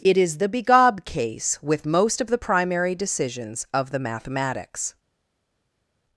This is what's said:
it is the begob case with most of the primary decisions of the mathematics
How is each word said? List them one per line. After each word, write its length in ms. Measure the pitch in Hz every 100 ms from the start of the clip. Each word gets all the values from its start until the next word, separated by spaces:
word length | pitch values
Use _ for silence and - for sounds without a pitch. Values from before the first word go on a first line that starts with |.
it 140 | 190 185
is 220 | 180 156
the 100 | 196
begob 560 | 240 233 254 254 202
case 580 | - 156 117 110 - -
with 220 | 143 151
most 380 | 151 165 220 -
of 60 | 226
the 100 | 233
primary 580 | - 185 180 175 180
decisions 720 | 180 196 - 131 123 110 113 -
of 160 | 135 131
the 80 | 139
mathematics 960 | 123 113 - 135 135 117 - - - _ _ _ _ _ _ _ _ _ _ _ _